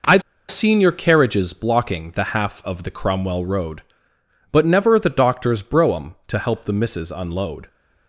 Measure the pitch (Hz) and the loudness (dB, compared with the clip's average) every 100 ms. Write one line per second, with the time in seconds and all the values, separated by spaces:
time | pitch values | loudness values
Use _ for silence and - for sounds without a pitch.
0 | - 190 - _ - - 214 214 185 - | 4 2 2 _ -8 -2 2 4 2 2
1 | - 160 127 104 90 - 113 117 - 87 | 2 4 4 2 -2 -4 0 0 0 -8
2 | 82 92 95 110 101 - - 92 92 - | -6 -6 -4 -4 -4 -6 -10 -8 -10 -4
3 | 95 95 95 90 90 98 82 78 _ _ | -2 -2 -2 -4 -2 -4 -4 -10 _ _
4 | _ _ _ _ _ 151 160 180 220 220 | _ _ _ _ _ 2 4 2 4 2
5 | 175 139 123 123 123 110 - 151 156 85 | 2 2 2 2 -2 -2 0 2 2 0
6 | 76 - - 104 120 110 - 101 113 87 | -8 -18 -8 -6 -4 -4 -4 -2 -2 -4
7 | 82 82 87 87 95 73 - _ _ _ | -8 -8 -6 -4 -6 -8 -16 _ _ _